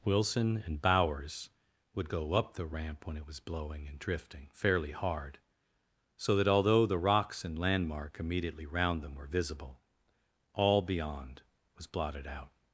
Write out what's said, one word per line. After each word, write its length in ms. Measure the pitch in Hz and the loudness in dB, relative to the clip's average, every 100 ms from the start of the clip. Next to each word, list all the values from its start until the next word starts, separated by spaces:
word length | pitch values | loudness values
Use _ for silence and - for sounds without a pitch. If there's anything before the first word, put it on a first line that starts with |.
Wilson 600 | 104 101 107 123 113 113 | 4 2 2 0 0 0
and 160 | 85 73 | -4 0
Bowers 680 | 92 92 85 71 73 - - _ _ _ _ | 4 6 4 0 -8 -12 -14 _ _ _ _
would 160 | 107 82 | -8 -4
go 260 | 85 78 | -4 2
up 200 | 98 113 | 2 0
the 120 | - 82 | -8 -6
Ramp 400 | 80 80 76 - | -6 -6 -8 -8
when 120 | 76 | -8
it 100 | 73 | -10
was 120 | 73 | -14
blowing 480 | - 82 76 78 71 | -8 -6 -6 -8 -10
and 120 | 73 | -8
drifting 480 | - 82 - 71 71 | -4 -4 -6 -18 -18
fairly 380 | - 101 90 76 | 0 4 4 0
hard, 480 | 73 92 80 71 - _ _ _ _ _ _ _ _ | -2 -2 -2 -8 -16 _ _ _ _ _ _ _ _
so 200 | - 101 | 0 4
that 120 | 98 | 6
although 380 | 98 101 113 110 | 6 6 6 4
the 120 | 90 | 2
rocks 460 | 92 104 101 - | 4 4 2 -8
and 160 | 90 80 | -8 -2
landmark 600 | 90 95 82 76 76 - | 2 2 0 -4 -8 -8
immediately 460 | 82 90 85 78 73 | -4 -2 -4 -8 -6
round 360 | 85 87 85 | 0 0 0
them 140 | 73 69 | -6 -12
were 100 | 67 | -4
visible, 540 | 87 82 76 65 - _ _ _ _ _ _ _ | -2 -2 -8 -12 -16 _ _ _ _ _ _ _
all 280 | - 101 101 | 2 4 4
beyond 600 | 92 90 76 73 67 65 _ _ _ - | 2 -2 -2 -6 -10 -16 _ _ _ -20
was 120 | 80 | -8
blotted 400 | 87 78 69 65 | -4 -4 -6 -10
out. 240 | 69 67 _ _ | -12 -14 _ _